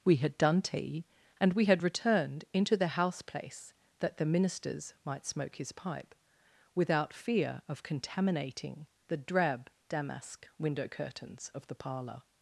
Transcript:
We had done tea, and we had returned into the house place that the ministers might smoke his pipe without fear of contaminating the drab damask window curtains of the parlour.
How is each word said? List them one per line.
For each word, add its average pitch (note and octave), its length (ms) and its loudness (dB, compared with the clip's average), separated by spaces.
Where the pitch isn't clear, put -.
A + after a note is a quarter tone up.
We E3+ 140 8
had C#3 200 0
done D#3+ 240 6
tea, D3+ 440 -6
and F#3+ 140 6
we G#3+ 120 4
had F#3+ 200 6
returned E3+ 640 0
into F#3+ 220 4
the F3+ 120 2
house F3 340 0
place - 520 -12
that - 180 -2
the D#3 80 0
ministers D#3+ 680 0
might C#3 220 -8
smoke C#3 300 -6
his - 160 -8
pipe - 420 -10
without D#3+ 360 2
fear D3+ 560 -2
of D3 140 -8
contaminating D3 1040 -4
the E3 100 -2
drab C#3+ 520 0
damask C#3 600 -6
window C#3+ 280 -2
curtains - 680 -10
of C3+ 140 -12
the B2+ 60 -10
parlour. B2+ 480 -10